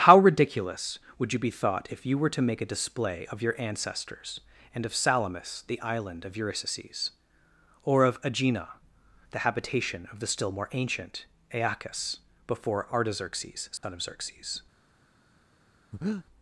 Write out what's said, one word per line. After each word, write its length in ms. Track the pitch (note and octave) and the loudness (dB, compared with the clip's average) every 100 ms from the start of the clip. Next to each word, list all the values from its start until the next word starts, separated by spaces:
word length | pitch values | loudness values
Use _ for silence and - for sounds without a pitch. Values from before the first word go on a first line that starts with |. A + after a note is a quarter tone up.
| E3+ | 12
How 100 | F#3+ | 12
ridiculous 800 | F#3+ D3+ D3 A#2 F2+ - - - - - | 12 6 2 2 -4 -6 -8 -10 -16 -4
would 120 | A#2+ | 0
you 60 | A#2+ | 0
be 140 | A#2+ | -2
thought 400 | - A2 F#2 - | 0 0 0 -6
if 160 | - B2+ | -8 -2
you 100 | C#3 | 0
were 140 | D3+ | 0
to 100 | - | 2
make 180 | A#2+ A2 | 0 0
a 140 | G#2+ | -4
display 540 | G#2 - - G#2+ E2+ - | -4 -4 -2 -4 -4 -8
of 140 | G#2 | -2
your 100 | A#2 - | -2 -2
ancestors 800 | A2+ G2+ G2 - - - - - - - - | -6 -4 -6 -6 -10 -12 -12 -14 -16 -20 -12
and 100 | B2 | -6
of 120 | A2+ | -4
Salamis 680 | - D3+ B2+ G2 F2 - - - | 0 2 4 2 -4 -10 -14 -8
the 120 | A#2+ | -6
island 460 | A2+ A#2 G2+ E2+ | -2 -4 -4 -10
of 80 | F#2+ | -10
Eurysaces, 800 | G2+ G#2 - - - - - - _ _ _ _ _ _ _ | -6 -4 -4 -6 -8 -10 -8 -8 _ _ _ _ _ _ _
or 200 | - C3+ | 2 6
of 140 | C3 A#2+ | 6 4
Aegina, 440 | C#3+ A#2 C3 G#2+ D#2+ - - _ _ - - | -4 0 0 0 -6 -16 -20 _ _ -20 -10
the 80 | A#2+ | 0
habitation 680 | A#2+ A2+ - B2+ - F2 F2+ | 0 0 -2 -2 -2 -8 -12
of 80 | G#2 | -8
the 60 | A2 | -6
still 260 | - G#2 | -2 -2
more 160 | F#2+ G2 | -4 -4
ancient 540 | C3 B2+ - F#2 - - _ _ | -4 -2 -4 -8 -14 -18 _ _
Aeacus, 680 | A#2 A2+ G2+ - - - - _ _ - | -2 -2 -2 -8 -8 -8 -8 _ _ -6
before 400 | A2 - G2+ - | -4 0 -2 0
Artaxerxes, 760 | A#2+ A2 G2 F2+ - - - - | 0 0 -2 -6 -8 -10 -12 -12
son 200 | - G#2 | -10 -10
of 80 | F2 | -8
Xerxes. 600 | - - - - - - - _ _ _ _ _ _ _ _ _ _ _ _ G2 F#3 G#3 - - | -10 -8 -12 -12 -10 -12 -12 _ _ _ _ _ _ _ _ _ _ _ _ -8 -6 -6 -10 -20